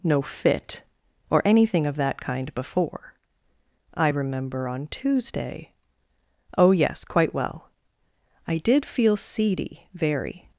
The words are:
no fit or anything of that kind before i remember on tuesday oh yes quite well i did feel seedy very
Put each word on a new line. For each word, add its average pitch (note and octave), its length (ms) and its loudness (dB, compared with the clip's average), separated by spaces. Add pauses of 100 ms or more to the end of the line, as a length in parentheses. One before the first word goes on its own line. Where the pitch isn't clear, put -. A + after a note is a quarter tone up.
no D3+ 180 2
fit - 600 -2 (480)
or D#3 160 2
anything G#3+ 400 4
of D3 120 -2
that C#3 240 -2
kind C3 320 -6
before - 600 -4 (800)
i D#3 140 2
remember C3+ 640 -2
on B2+ 200 -8
tuesday A#3 840 -4 (840)
oh F#3 160 6
yes D#3+ 320 0
quite - 300 0
well - 360 -6 (760)
i E3 120 -2
did C4 280 2
feel A3 320 2
seedy - 760 -2
very D3+ 640 -2